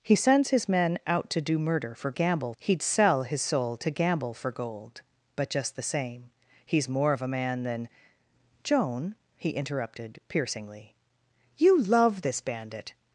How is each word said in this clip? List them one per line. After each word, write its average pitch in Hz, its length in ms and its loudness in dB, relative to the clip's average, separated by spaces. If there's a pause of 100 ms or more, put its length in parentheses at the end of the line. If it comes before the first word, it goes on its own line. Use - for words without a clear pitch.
He 214 120 6
sends 269 340 4
his 254 180 2
men 175 380 2
out 170 240 -2
to 165 120 -2
do 156 180 0
murder 156 340 -2
for 135 180 -6
gamble; 147 480 -2
he'd 185 240 0
sell 170 400 4
his 139 180 -4
soul 123 380 0
to - 120 -2
gamble 156 440 -2
for 127 180 -6
gold; 117 480 -10 (360)
but 143 140 -2
just - 260 -4
the 131 60 -8
same, 123 480 -6 (360)
he's 147 220 2
more 139 240 2
of 131 100 -2
a 131 60 -4
man 127 340 -2
than" 117 260 -4 (760)
"Joan!" 180 520 0 (240)
he 165 120 -2
interrupted, 123 760 -6
piercingly. 107 680 -6 (600)
"You 359 240 6
love 220 440 4
this 131 200 -4
bandit!" 110 520 -8 (200)